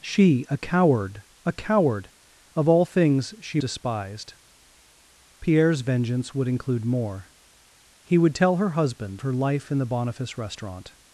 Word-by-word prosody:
She, 155 -10 +4
a 140 - -1
coward! 125 - +1 0.2
A 170 - +1
coward, 145 - 0 0.5
of 155 -1 +1
all 165 +2 +6
things, 155 - +2
she 160 -7 -3
despised. 110 -5 -6 1.0
Pierre's 160 -3 +3
vengeance 125 0 -2
would 135 -2 -2
include 125 -2 -2
more. 110 -7 -3 0.7
He 175 - +3
would 170 -3 +4
tell 185 +3 +3
her 205 +2 0
husband 120 - -3
her 135 -1 -3
life 135 +2 -2
in 140 - 0
the 130 - -1
Boniface 120 0 -5
restaurant. 100 -4 -11
130 Hz, 140 wpm, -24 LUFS, 120-165 Hz, 1.0 s, all